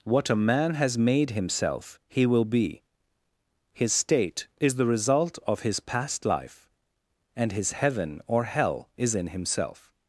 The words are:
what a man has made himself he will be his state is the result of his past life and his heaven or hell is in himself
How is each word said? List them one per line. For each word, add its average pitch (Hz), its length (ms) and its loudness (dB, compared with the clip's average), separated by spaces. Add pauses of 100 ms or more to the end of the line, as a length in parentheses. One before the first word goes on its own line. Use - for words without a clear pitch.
what 127 280 2
a 113 40 6
man 127 380 2
has 139 240 0
made 127 340 2
himself 87 760 -4
he 127 180 2
will 120 200 4
be 110 360 0 (880)
his 117 220 -2
state - 560 0 (120)
is 139 160 2
the 127 100 2
result 131 600 2
of 104 180 -2
his 104 180 -2
past - 440 -6
life 71 460 -4 (640)
and 117 160 -2
his 95 200 -4
heaven 101 560 -2
or 117 160 0
hell 107 540 -4
is 120 180 -2
in 87 140 -2
himself - 680 -6 (140)